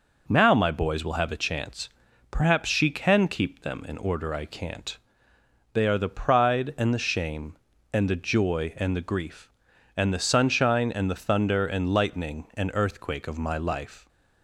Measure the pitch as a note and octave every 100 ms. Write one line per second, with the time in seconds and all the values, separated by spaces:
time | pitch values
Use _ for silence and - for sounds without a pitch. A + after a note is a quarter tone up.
0 | _ _ - A#2+ G3+ C3 F2 D#2 D#2+ D#2
1 | D#2+ D#2 E2 D#2+ - D#2 - - - _
2 | _ _ _ - D#3+ E3 - - D#3 -
3 | - G3+ F#3+ - F2 - - C2 - D#2
4 | F#2+ E2+ D#2+ D2+ D2+ - E2+ - - -
5 | _ _ _ _ _ _ _ A2+ G#2+ G#2
6 | F#2+ - - B2 A#2+ B2 C3 - A#2 A#2
7 | - - E2 D2+ D2+ - _ _ _ G#2+
8 | G2 F2+ - A2+ F#2+ E2 D#2+ - F#2+ F2+
9 | E2+ G2 D#2+ - - _ _ _ _ -
10 | G2 F2+ - B2+ B2+ - B2 A#2 A#2+ G2+
11 | F#2+ F2+ - G#2 G#2 G2 G2 F#2+ F2+ G2+
12 | G#2 F2 D#2+ D2+ - - F#2+ G#2 G2+ -
13 | - D2+ - D#2+ D#2+ D#2+ E2 D2 C#2+ -
14 | _ _ _ _